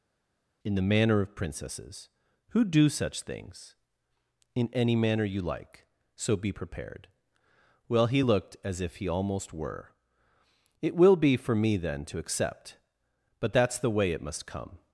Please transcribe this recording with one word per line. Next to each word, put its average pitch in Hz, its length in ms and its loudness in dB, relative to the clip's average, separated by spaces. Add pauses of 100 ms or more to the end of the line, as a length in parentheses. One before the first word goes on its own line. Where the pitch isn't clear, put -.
(640)
"In 101 120 -2
the 95 60 2
manner 107 380 4
of 95 140 -2
princesses, - 720 -10 (420)
who 240 140 2
do 156 240 4
such - 340 -4
things?" - 520 -14 (800)
"In 120 180 0
any 117 240 2
manner 110 280 2
you 98 180 -2
like. - 460 -8 (280)
So 117 200 0
be 98 160 -4
prepared." - 560 -12 (800)
Well, 117 180 2
he 135 160 0
looked 117 420 2
as 92 200 -4
if 87 160 -6
he 95 100 -6
almost 98 460 -4
were. 58 400 -10 (880)
"It 165 140 -2
will 185 200 8
be 147 220 4
for - 180 -2
me 107 220 2
then 76 280 -4
to - 120 -8
accept. - 580 -6 (640)
But 113 140 -4
that's 123 240 4
the 127 120 0
way 101 220 2
it 76 80 -4
must 73 260 -10
come." - 340 -14 (140)